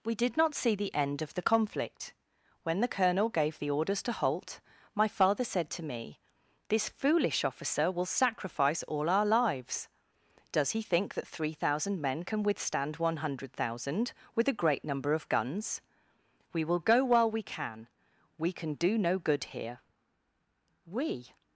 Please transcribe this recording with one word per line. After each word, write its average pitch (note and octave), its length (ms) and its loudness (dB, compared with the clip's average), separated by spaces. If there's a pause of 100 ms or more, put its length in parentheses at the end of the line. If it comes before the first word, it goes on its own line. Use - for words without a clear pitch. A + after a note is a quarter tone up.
"We A3+ 120 0
did A#3+ 200 0
not D#4+ 200 2
see A3+ 180 2
the G3 220 -2
end C#3+ 260 0
of D3+ 140 -6
the F3+ 80 -2
conflict. G#3+ 680 0 (500)
When E3+ 180 0
the A#3+ 60 2
colonel F#3+ 420 2
gave D#3 300 0
the D3 100 -2
orders D#3+ 340 0
to - 80 -2
halt, D3+ 480 -2 (360)
my G#3+ 120 4
father G3+ 360 2
said F3 280 -2
to - 120 -8
me: C3+ 360 -6 (500)
"'This G#3+ 200 0
foolish C#4 540 2
officer D3+ 480 0
will F3+ 160 -2
sacrifice E3+ 760 0
all D3+ 280 -2
our G#3 140 4
lives. G#3 640 0 (600)
Does D3 200 2
he A3 100 -2
think F3 320 0
that - 140 -6
three D#3 260 -4
thousand D#3 480 -2
men C#3+ 220 -2
can G#3+ 180 -2
withstand D#3 560 -2
one E3 200 0
hundred C#3 360 -4
thousand, C#3 600 -2 (200)
with A3+ 160 2
a A#3+ 120 -4
great D3+ 220 2
number C#3+ 300 0
of D#3 160 -4
guns? C3+ 520 -2 (720)
We E3 120 -2
will E3+ 160 2
go A#3 260 4
while A#3 240 4
we G#3+ 140 -2
can. A2+ 440 -8 (520)
We D#3+ 120 0
can D#3 220 -6
do E3+ 240 2
no F#3 220 2
good D3 240 0 (100)
here.' A#2+ 280 -8 (1080)
"We F#3 440 -4 (240)